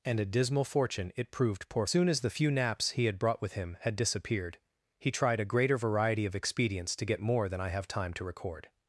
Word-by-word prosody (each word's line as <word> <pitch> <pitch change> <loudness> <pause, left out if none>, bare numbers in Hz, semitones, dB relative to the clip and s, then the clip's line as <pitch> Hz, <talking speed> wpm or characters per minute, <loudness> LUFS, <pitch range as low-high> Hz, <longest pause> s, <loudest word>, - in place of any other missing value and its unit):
And 120 -4 0
a 105 - +1
dismal 130 +7 +2
fortune 115 -9 -1
it 125 0 -5
proved, 115 -8 -1
poor 115 -3 0
soon 175 - +4
as 155 -7 +2
the - - 0
few 155 -2 +2
naps 125 -5 +2
he 120 - +1
had 105 -4 +1
brought 115 +3 +1
with 105 -3 -5
him 90 -3 -7
had 115 - -1
disappeared, 105 -4 -1 0.4
he - - -1
tried 115 -1 +2
a 110 - 0
greater 125 +6 +3
variety 110 -1 +1
of 100 - -5
expedients 100 -3 -1
to - - -5
get 110 -2 0
more 110 -1 +1
than 95 0 -5
I 95 - -3
have 95 +1 -4
time 90 -2 -4
to 90 - -7
record. 90 -1 -9
110 Hz, 235 wpm, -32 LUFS, 100-125 Hz, 0.4 s, soon